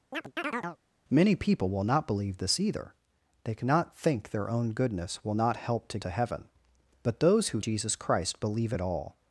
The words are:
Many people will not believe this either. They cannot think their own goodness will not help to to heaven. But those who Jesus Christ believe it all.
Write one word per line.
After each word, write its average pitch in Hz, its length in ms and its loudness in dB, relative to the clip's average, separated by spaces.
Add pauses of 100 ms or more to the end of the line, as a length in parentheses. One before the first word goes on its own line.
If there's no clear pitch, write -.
(1080)
Many 175 280 6
people - 320 0
will 98 160 0
not 139 220 2
believe 101 320 -2
this 92 200 -2
either. 196 340 -4 (520)
They 113 100 -4
cannot 147 400 2
think 135 360 0
their 101 180 -2
own 117 220 0
goodness 107 520 -2
will 107 120 0
not 113 200 2
help - 340 -4
to 110 100 -6
to 92 100 -6
heaven. 104 400 -2 (560)
But - 160 0
those 196 280 6
who 110 120 -2
Jesus 107 340 -2
Christ - 460 -2
believe 110 320 0
it 92 100 -2
all. 90 360 -4 (140)